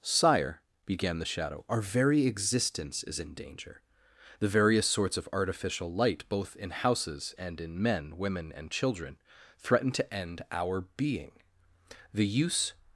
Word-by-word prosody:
"Sire," -, -, +5 dB, 0.2 s
began 90 Hz, -3 st, -1 dB
the 80 Hz, -, -3 dB
Shadow, -, -, -4 dB
"our 115 Hz, 0 st, +1 dB
very 130 Hz, +8 st, +4 dB
existence 115 Hz, -, +1 dB
is -, -, -5 dB
in -, -, -10 dB
danger. -, -, -14 dB, 0.6 s
The 105 Hz, -, +2 dB
various 110 Hz, +1 st, +6 dB
sorts 100 Hz, -3 st, +2 dB
of -, -, -5 dB
artificial 85 Hz, -1 st, -3 dB
light, -, -, +1 dB
both 100 Hz, -1 st, -4 dB
in 100 Hz, -4 st, -9 dB
houses 115 Hz, -, -1 dB
and 90 Hz, -2 st, -9 dB
in 85 Hz, +2 st, -9 dB
men, 90 Hz, -8 st, 0 dB
women, 90 Hz, -4 st, -4 dB
and 75 Hz, +3 st, -14 dB
children, 125 Hz, -11 st, -2 dB, 0.4 s
threaten 130 Hz, +2 st, +3 dB
to 130 Hz, -, -2 dB
end 85 Hz, -4 st, -7 dB
our 90 Hz, +2 st, -2 dB
being. 120 Hz, +9 st, -5 dB, 0.7 s
The 105 Hz, 0 st, +2 dB
use 140 Hz, -, +2 dB
100 Hz, 150 wpm, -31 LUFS, 85-115 Hz, 0.7 s, various